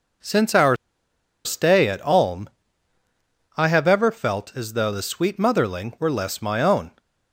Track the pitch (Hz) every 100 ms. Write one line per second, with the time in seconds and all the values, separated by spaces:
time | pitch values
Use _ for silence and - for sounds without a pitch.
0 | _ _ - 208 214 190 143 123 _ _
1 | _ _ _ _ - - 156 190 120 95
2 | - 180 104 87 107 _ _ _ _ _
3 | _ _ _ _ _ - 160 165 156 196
4 | 226 - 120 101 - 131 110 113 107 101
5 | - - 175 196 220 202 110 90 107 -
6 | 160 123 95 - 107 107 165 165 82 _
7 | _ _ _